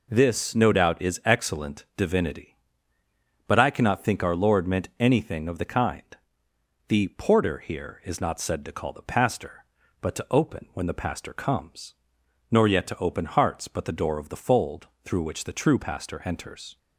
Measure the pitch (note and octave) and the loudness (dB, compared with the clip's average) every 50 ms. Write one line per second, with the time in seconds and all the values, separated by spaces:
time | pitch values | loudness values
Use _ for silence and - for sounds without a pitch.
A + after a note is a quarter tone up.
0 | _ _ G#2 A2+ C#3 B2+ G#2+ - - - - A#2 A2+ A2 G2+ F#2+ F2+ E2+ E2+ - | _ _ 4 4 4 4 4 -2 -6 -2 2 4 6 6 6 6 4 4 2 0
1 | - F#2 F2 - _ A2+ A2+ A#2 - - - D2+ D2+ D2 D2 - - _ _ - | -2 -2 -2 0 _ 2 2 2 2 -6 -6 -6 -6 -8 -10 -12 -18 _ _ -2
2 | G2+ E2+ F#2 F2+ F2+ D2+ C#2 - - _ _ _ _ _ _ _ _ _ _ _ | -2 0 2 0 0 0 -4 -8 -16 _ _ _ _ _ _ _ _ _ _ _
3 | _ _ _ _ _ _ _ _ _ - G2+ A2+ B2+ C#3 - - B2 G#2 G2 - | _ _ _ _ _ _ _ _ _ 2 4 6 6 4 4 2 2 2 2 2
4 | - A2+ G2+ - F#2+ F2+ E2+ F2 G2 G#2+ G#2+ G2 E2+ F2+ F#2 F#2 E2+ - _ _ | 0 -2 -2 0 0 0 0 2 4 4 4 2 2 0 -2 -2 -2 -6 _ _
5 | A#2 B2 C3 G#2+ - - E2 D#2 D#2 E2+ F2 E2 F2 - - B2 B2 G2+ C#2+ - | 4 4 4 2 0 -2 -8 -6 -6 -8 -6 -6 -8 -4 0 0 0 0 -4 -8
6 | _ _ - _ _ _ _ _ _ _ _ _ _ _ _ _ _ _ A2+ G#2+ | _ _ -20 _ _ _ _ _ _ _ _ _ _ _ _ _ _ _ 0 0
7 | G2+ - _ - - - G#3 A3+ C#3 F2+ C#2+ - - - E2 C#2+ C#2+ - - - | 0 0 _ -6 2 2 2 4 2 0 -6 -6 -8 -10 -10 -10 -10 -14 -16 -14
8 | _ F#2+ E2+ - F#2 E2+ E2 - - - E2+ D2+ C#2+ - - - - C#2+ - - | _ -10 -8 -6 -4 -4 -4 -6 -4 -6 -6 -6 -6 -12 -12 -10 -10 -10 -10 -12
9 | _ - - B2+ B2 A2 - - - - - - _ _ _ _ _ _ _ _ | _ -2 2 2 2 2 0 -6 -14 -16 -18 -20 _ _ _ _ _ _ _ _
10 | - F#2 - - - _ - C#3 E3 - - - - _ _ F#2+ F2+ E2+ D#2+ - | -6 -6 -6 -6 -6 _ 0 0 0 0 -8 -16 -16 _ _ -6 -4 -4 -4 -4
11 | - D#2+ C#2+ - - D2 - - - - C3+ F2 C#2+ - _ - - - _ _ | -6 -8 -8 -8 -12 -12 -12 -6 -4 -4 -4 -4 -6 -12 _ -20 -20 -20 _ _
12 | _ _ _ _ _ _ _ _ _ _ A#2 A2+ A2 G#2+ F#2+ F2+ - - - - | _ _ _ _ _ _ _ _ _ _ 4 4 6 6 4 2 0 -2 -6 -2
13 | A#2 A2 - - F2 - - D3+ C3 F#2 - - - - _ - - - E2 D#2+ | -4 -2 -2 -2 -6 0 2 2 2 2 0 -6 -16 -8 _ -8 -6 -6 -4 -2
14 | E2+ D#2 D2+ D2+ D2 - - - - - B2+ A#2 F2 C#2+ D2+ D#2 - _ _ _ | -2 -2 -2 -4 -6 -10 -14 -10 0 2 2 2 2 -2 -8 -12 -16 _ _ _
15 | _ - G#2+ F#2 D#2+ D#2 D2 - - - - - - D#3+ C3+ A2 - - D2 C#2 | _ -4 -2 -2 -2 -4 -6 -8 -10 -10 -10 -2 2 2 2 2 0 -6 -8 -8
16 | - - - D2 - F2+ E2+ - - - - - - - - _ _ _ _ | -10 -12 -12 -10 -6 -8 -8 -8 -10 -16 -16 -16 -18 -20 -20 _ _ _ _